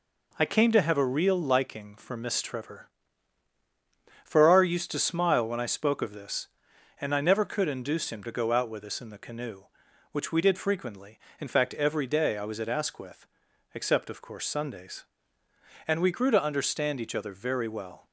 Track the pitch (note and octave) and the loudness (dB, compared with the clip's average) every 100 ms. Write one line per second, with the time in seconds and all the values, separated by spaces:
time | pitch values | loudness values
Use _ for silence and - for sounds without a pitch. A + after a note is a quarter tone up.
0 | _ _ _ - D#3 - A#3 G#3+ D3+ C#3+ | _ _ _ -2 2 4 6 6 4 2
1 | B2+ C#3 F#3+ F#3 D3 B2+ C3+ A2 G#2 G#2 | 2 2 2 0 4 2 2 -8 -14 -18
2 | - A#2 A#2+ - - A#2 - G2+ - _ | -10 -8 -4 -4 -4 -8 -8 -16 -18 _
3 | _ _ _ _ _ _ _ _ _ _ | _ _ _ _ _ _ _ _ _ _
4 | _ - _ D#3 D#3 F#3+ F#3 E3+ - C#3+ | _ -20 _ 8 8 8 6 0 -2 -4
5 | - E3 F3 C#3+ A2+ A#2+ A#2+ - D3 C#3+ | -2 0 2 2 2 -2 -4 -2 0 0
6 | A2+ G#2 G2+ - - _ _ _ _ _ | -4 -6 -10 -10 -10 _ _ _ _ _
7 | C#3+ C#3+ D3+ G3 G#3 - E3+ C3 B2+ E3 | -4 0 2 2 2 0 -2 -2 -2 -4
8 | - G#2+ A2+ A#2 A2+ A#2+ A#2+ A2 G2+ - | -4 -8 -6 -2 2 2 0 -8 -10 -12
9 | A#2 G#2 - A#2 A#2+ G2 G2 _ _ _ | -12 -14 -12 -8 -8 -10 -18 _ _ _
10 | _ D3 - D#3+ F#3+ F#3 G3 F#3+ B2 G2+ | _ -8 -2 2 2 2 -2 -4 -6 -12
11 | G2 A2 - - C#3+ C#3 B2+ A#2 D3 D#3 | -18 -20 -20 -12 2 2 2 2 0 0
12 | B2+ D3+ D3 G#2 G#2+ A2 A2 C3 D3+ - | 0 0 0 0 -4 -4 -2 -2 -4 -10
13 | F#2 - - _ _ _ _ - - C#3+ | -14 -14 -20 _ _ _ _ -10 0 0
14 | - G#2+ - G2+ - D3 D3+ G2 F#2 - | 0 -12 -12 -10 -6 -4 -6 -8 -14 -18
15 | _ _ _ _ _ _ _ - - D#3+ | _ _ _ _ _ _ _ -12 -4 2
16 | F#3 F3+ C4 G#3+ D3 C#3+ - - D3+ C#3 | 0 2 4 4 2 -2 -2 -2 -2 -2
17 | A2 A2+ G2+ G2 A#2+ C3 A2+ G#2+ F#2 E2+ | -4 -4 -6 -6 -4 -2 -2 -6 -10 -14
18 | _ | _